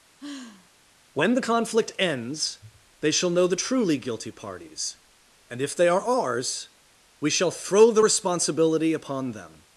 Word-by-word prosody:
When 245 Hz, -, +2 dB
the 265 Hz, -, 0 dB
conflict 230 Hz, -1 st, 0 dB
ends, 150 Hz, -5 st, -2 dB, 0.4 s
they 150 Hz, -, +1 dB
shall 175 Hz, +4 st, +2 dB
know 180 Hz, +1 st, +3 dB
the 190 Hz, +1 st, -1 dB
truly 190 Hz, -, 0 dB
guilty 120 Hz, -4 st, -9 dB
parties, -, -, -9 dB, 0.5 s
and 120 Hz, +1 st, -10 dB
if 140 Hz, 0 st, -3 dB
they 175 Hz, -, +4 dB
are 180 Hz, +3 st, +2 dB
ours 215 Hz, -, -2 dB, 0.5 s
we 150 Hz, -, -1 dB
shall 155 Hz, +2 st, +2 dB
throw 215 Hz, +9 st, +5 dB
the 220 Hz, -1 st, +4 dB
responsibility 170 Hz, -6 st, +2 dB
upon 135 Hz, -4 st, -6 dB
them." 80 Hz, -7 st, -19 dB
175 Hz, 140 wpm, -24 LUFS, 140-215 Hz, 0.5 s, throw